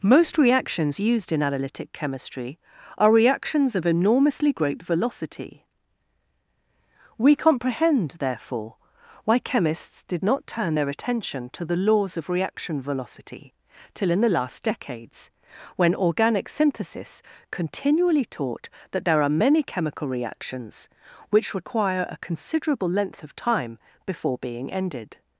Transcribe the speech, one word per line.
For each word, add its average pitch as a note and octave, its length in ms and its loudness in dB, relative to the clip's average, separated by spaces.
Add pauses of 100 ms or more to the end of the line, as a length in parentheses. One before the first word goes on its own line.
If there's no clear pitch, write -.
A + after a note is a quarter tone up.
Most C#4+ 360 6
reactions A#3 600 2
used A3 320 0
in D3 120 2
analytic C#3 500 -4
Chemistry C3+ 640 -8 (400)
are G#3+ 140 6
reactions B3 640 2
of E3+ 100 0
enormously A#3 640 4
great C#3+ 300 -2
velocity. E3 840 -4 (1600)
We C#4+ 160 6
comprehend, B3+ 840 2
therefore, A#2 580 -4 (480)
why A3+ 120 4
chemists - 640 -2
did F3 240 -4
not - 240 0
turn F3 300 -2
their D3 120 2
attention C#3+ 640 -4
to - 160 -8
the F3 120 -2
laws G3+ 380 2
of E3 140 -6
Reaction F3+ 500 -4
Velocity - 760 -8 (400)
till F#3 160 0
in F#3 100 2
the A#3 80 4
last B2+ 320 -2
decades, - 680 -8 (460)
when F3 180 4
organic G3+ 520 0
synthesis - 760 -2 (260)
continually D4+ 760 2
taught - 440 -6 (220)
that F3+ 140 -4
there D#3 180 4
are D3+ 200 2
many D4 220 4
chemical D#3 460 -4
reactions B2 800 -8 (400)
which G#3+ 240 2
require F#3+ 560 -2
a - 80 -10
considerable A3 720 -2
length G3 340 -2
of D3+ 100 -16
time B2+ 440 -4 (280)
before D3 340 -2
being B2 300 -6
ended. F3 500 -6 (200)